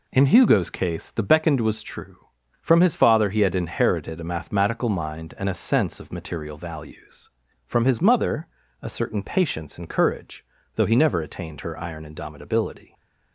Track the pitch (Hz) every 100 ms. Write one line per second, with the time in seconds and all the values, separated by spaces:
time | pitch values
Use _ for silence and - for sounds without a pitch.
0 | _ 127 139 214 214 104 85 - 90 82
1 | - - 101 156 160 135 110 107 - -
2 | 87 90 _ _ _ _ - 165 175 -
3 | 120 110 104 107 95 90 85 - 120 87
4 | 76 80 82 85 - 98 101 113 120 92
5 | 78 78 80 - 98 98 - 131 92 -
6 | 82 90 - 82 76 76 85 80 73 -
7 | - - - _ _ _ _ 120 120 117
8 | 196 240 95 117 - _ _ _ - -
9 | 117 107 - - 175 - 80 - 85 -
10 | 165 - - - _ _ _ - 98 117
11 | 151 92 78 - 82 76 87 80 87 80
12 | 78 78 76 76 73 113 90 69 - _
13 | _ _ _